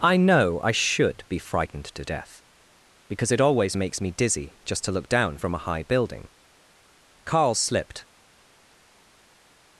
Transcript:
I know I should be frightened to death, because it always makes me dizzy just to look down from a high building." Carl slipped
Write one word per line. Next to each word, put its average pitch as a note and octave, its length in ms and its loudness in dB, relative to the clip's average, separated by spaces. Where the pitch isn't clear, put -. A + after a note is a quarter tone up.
I F3+ 140 6
know D3+ 460 4
I A2 80 2
should - 580 0
be F2+ 80 -2
frightened D#2 480 -4
to - 180 -14
death, - 380 -10
because A2 240 -4
it A#2+ 80 2
always B2 380 2
makes F#2+ 260 -2
me F#2+ 120 -4
dizzy D#2+ 520 -4
just - 200 -6
to G2 80 -4
look F#2 180 -4
down G2 300 0
from F2 180 -2
a E2 100 -8
high E2 180 -4
building." A2+ 440 -4
Carl D3 320 2
slipped - 500 -4